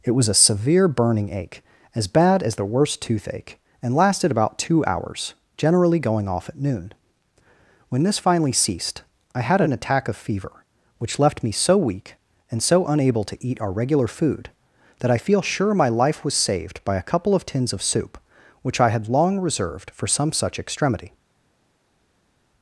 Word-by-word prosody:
It 125 - 0
was 130 0 +3
a 105 - 0
severe 125 - +7
burning 115 - 0
ache, 95 -5 -10 0.3
as 110 -3 -2
bad 180 - +4
as 110 - -3
the 100 - -4
worst 130 +8 0
toothache, 110 -6 -7 0.2
and 120 +1 -2
lasted 185 +1 +3
about 110 -4 0
two 160 -3 +1
hours, 85 -2 -5 0.2
generally 170 +2 +3
going 110 -7 -2
off 90 - -6
at 170 -5 -15
noon. 120 -9 -4 1.0
When 130 +4 0
this 205 +3 +2
finally 170 -8 +2
ceased, 105 -7 0 0.3
I 125 - -2
had 185 +9 +2
an 150 -3 +2
attack 135 +2 -2
of 115 -4 -5
fever, 100 -5 -9 0.3
which 115 - -6
left 145 -1 +2
me 115 - -2
so 180 - +4
weak 110 - -3 0.3
and 115 -1 -4
so 175 +1 +4
unable 130 -7 +1
to - - -11
eat 125 -2 -5
our 105 -3 -4
regular 120 +5 0
food, - - -3 0.5
that 125 - 0
I 120 - +3
feel 200 - +1
sure 195 +4 0
my 190 - +3
life 125 +7 0
was 145 - -2
saved - - -1
by 100 - -2
a 95 - -4
couple 175 - 0
of 180 - -2
tins 125 -6 -3
of 100 - -7
soup - - -2 0.4
which 130 -1 -4
I 120 -2 +6
had 115 -2 -4
long 170 +10 +2
reserved 125 - -4
for - - -7
some 145 +2 +1
such - - -2
extremity. - - -3
125 Hz, 185 wpm, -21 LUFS, 110-165 Hz, 1.0 s, severe